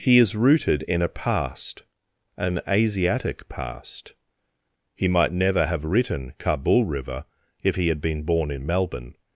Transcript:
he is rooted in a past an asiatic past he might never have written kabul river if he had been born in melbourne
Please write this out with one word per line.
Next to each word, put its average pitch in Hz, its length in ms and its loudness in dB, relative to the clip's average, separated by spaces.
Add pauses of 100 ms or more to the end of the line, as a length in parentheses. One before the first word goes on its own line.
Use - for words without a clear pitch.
he 123 160 6
is 113 180 6
rooted 110 520 4
in 87 160 0
a 85 40 0
past - 760 -4 (520)
an 90 320 -2
asiatic 101 840 -2
past - 640 -10 (840)
he 95 120 -2
might 85 240 2
never 92 360 2
have 78 180 -4
written 78 540 -2
kabul 90 460 2
river 67 400 -6 (360)
if 95 140 0
he 90 140 0
had 78 120 0
been 78 220 -2
born 80 260 0
in 69 160 -6
melbourne 80 480 -4 (220)